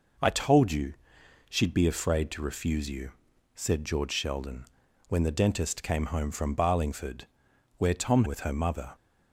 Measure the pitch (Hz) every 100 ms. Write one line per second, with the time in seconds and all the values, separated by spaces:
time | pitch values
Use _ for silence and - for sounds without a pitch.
0 | _ _ - - - 147 110 76 69 -
1 | _ - - _ _ - 92 90 85 -
2 | - 80 76 - 71 - 82 76 71 65
3 | 65 - _ _ _ - - 80 76 76
4 | 71 - 76 69 67 64 64 _ _ _
5 | _ 90 80 76 101 - 80 - - 78
6 | 76 80 73 - 76 73 85 87 76 69
7 | 71 65 - _ _ _ _ _ 87 87
8 | - 123 90 69 76 71 82 76 65 -
9 | _ _ _